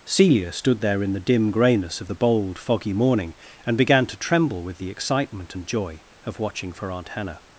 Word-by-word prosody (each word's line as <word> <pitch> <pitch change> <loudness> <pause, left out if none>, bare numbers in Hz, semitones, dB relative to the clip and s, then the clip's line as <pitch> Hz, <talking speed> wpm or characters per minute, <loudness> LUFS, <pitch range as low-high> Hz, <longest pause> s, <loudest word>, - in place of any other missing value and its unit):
Celia 140 - +5
stood 125 0 0
there 100 -2 0
in 95 -1 -2
the 100 - -4
dim 110 +2 +2
greyness 110 -7 +2
of - - -12
the - - -6
bold, 110 -7 +1
foggy 110 -4 -2
morning 105 - +1 0.3
and 120 -1 0
began 130 0 +6
to - - -10
tremble 160 - +1
with 90 0 -10
the 95 +1 -8
excitement 105 - -4
and 90 -2 -10
joy 95 -8 -5 0.2
of - - -9
watching 100 -4 -5
for 95 +2 -9
aunt 90 -2 -9
Hannah. - - -8
105 Hz, 205 wpm, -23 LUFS, 95-120 Hz, 0.3 s, began